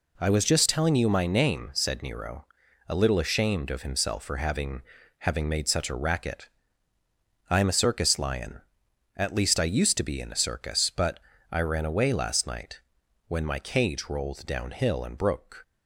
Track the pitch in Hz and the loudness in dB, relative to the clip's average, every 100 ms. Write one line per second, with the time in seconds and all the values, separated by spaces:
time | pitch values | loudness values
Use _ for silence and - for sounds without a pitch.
0 | _ _ 92 104 - 160 - - 160 139 | _ _ 2 4 4 4 4 2 4 4
1 | 113 98 87 101 147 92 60 - - 64 | 4 2 2 2 2 -2 -4 -4 -2 -4
2 | 65 57 57 65 - _ _ _ - 87 | -6 -8 -10 -12 -16 _ _ _ -4 4
3 | 110 98 76 - 107 95 67 65 69 65 | 4 4 2 0 0 0 -2 -4 -4 -2
4 | - 55 - 69 78 76 69 65 - - | -2 -4 -6 -4 -2 -2 -4 -8 -14 -20
5 | - _ - 80 76 78 76 - - 64 | -20 _ -2 0 0 0 0 -2 -2 -4
6 | 78 87 71 - - _ _ _ _ _ | -2 -2 -4 -10 -16 _ _ _ _ _
7 | _ _ _ _ _ 90 98 - 120 - | _ _ _ _ _ 2 4 4 2 2
8 | 82 - 69 64 57 - _ _ _ _ | 2 2 0 -4 -8 -14 _ _ _ _
9 | _ - 98 104 98 - 82 113 202 - | _ -4 -2 2 2 2 2 2 2 2
10 | - 67 58 55 - 57 - 53 - - | -2 -4 -6 -4 -4 -4 -6 -2 -2 2
11 | 85 - _ _ _ 82 82 80 78 85 | 0 0 _ _ _ -2 0 0 0 0
12 | 131 104 57 - - 58 - - _ _ | 0 0 -2 -2 -4 -8 -10 -18 _ _
13 | _ _ _ 82 78 69 - 131 113 69 | _ _ _ -4 -2 -4 -2 0 0 -2
14 | - 71 69 69 - 65 60 - 123 69 | -6 -4 -4 -8 -6 -6 -6 -2 -2 0
15 | 60 62 98 - _ - - _ | -6 0 0 0 _ -20 -20 _